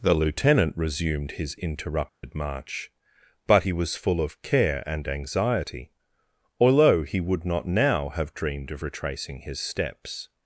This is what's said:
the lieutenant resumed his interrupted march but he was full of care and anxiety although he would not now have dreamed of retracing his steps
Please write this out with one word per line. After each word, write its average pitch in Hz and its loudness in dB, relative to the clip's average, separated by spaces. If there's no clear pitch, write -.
the 87 6
lieutenant 80 4
resumed 76 -2
his 78 -6
interrupted 76 -6
march 73 -8
but 101 6
he 92 -2
was 85 0
full 87 0
of 76 -4
care 85 2
and 76 -4
anxiety 71 -4
although 131 6
he 92 -2
would 87 0
not 85 -2
now 92 0
have 78 -4
dreamed 71 -6
of 71 -8
retracing 69 -8
his 69 -10
steps - -8